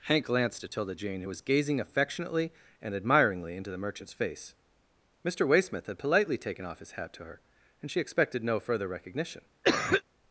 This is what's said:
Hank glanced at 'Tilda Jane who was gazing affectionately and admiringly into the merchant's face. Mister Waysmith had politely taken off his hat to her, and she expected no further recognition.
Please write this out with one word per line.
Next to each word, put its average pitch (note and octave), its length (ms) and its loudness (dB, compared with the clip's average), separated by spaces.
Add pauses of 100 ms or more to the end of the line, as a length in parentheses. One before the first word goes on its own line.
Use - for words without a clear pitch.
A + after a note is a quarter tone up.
Hank D#3 200 2
glanced B2 380 0
at - 80 -10
'Tilda F#2+ 260 -4
Jane F#2+ 260 -4
who F#2 80 -6
was F#2 140 -6
gazing C#3+ 400 2
affectionately D#3+ 720 -2 (280)
and G#2 140 -6
admiringly G2 600 4
into F#2+ 140 -6
the F#2 80 -6
merchant's G2+ 340 -8
face. - 420 -4 (680)
Mister F3 240 0
Waysmith C#3+ 400 4
had G2+ 120 -8
politely E3 400 2
taken G2 280 -6
off F2 140 -10
his - 120 -14
hat E2 220 -10
to E2+ 100 -16
her, D#2+ 160 -14 (420)
and D3+ 80 -8
she F#3 100 0
expected C3+ 440 0
no A2+ 160 2
further G2 280 0
recognition. F#2 580 -8 (840)